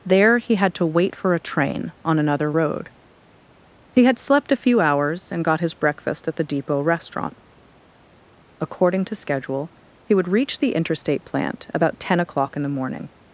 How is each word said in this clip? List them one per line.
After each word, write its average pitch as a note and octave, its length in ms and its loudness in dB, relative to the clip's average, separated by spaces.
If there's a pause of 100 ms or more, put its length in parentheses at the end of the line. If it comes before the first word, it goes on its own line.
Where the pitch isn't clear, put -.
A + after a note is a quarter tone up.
There G3+ 340 6
he A#3 160 0
had F#3+ 200 0
to F3+ 100 0
wait E3 300 0
for F3+ 200 0
a E3 40 -2
train - 520 -4 (120)
on D#3+ 140 2
another D3+ 340 0
road. D#3 400 -2 (1000)
He B3 140 6
had B3+ 120 4
slept - 340 2
a C4 100 0
few A#3+ 180 4
hours D3 520 0
and E3 140 -4
got D#3+ 140 2
his E3+ 140 -2
breakfast - 540 -2
at - 100 -4
the D#3 60 -2
depot C#3+ 380 -2
restaurant. - 540 -4 (1300)
According F3+ 440 0
to A3 100 -8
schedule C#3 540 -6 (360)
he G#3+ 100 2
would F3+ 140 0
reach A#3 300 0
the C4+ 140 0
Interstate D#3+ 520 -2
plant - 480 -6
about E3 260 0
ten F3 220 0
O'clock C#3 340 -4
in D3 80 -4
the C#3 60 -4
morning. C3 400 -6 (240)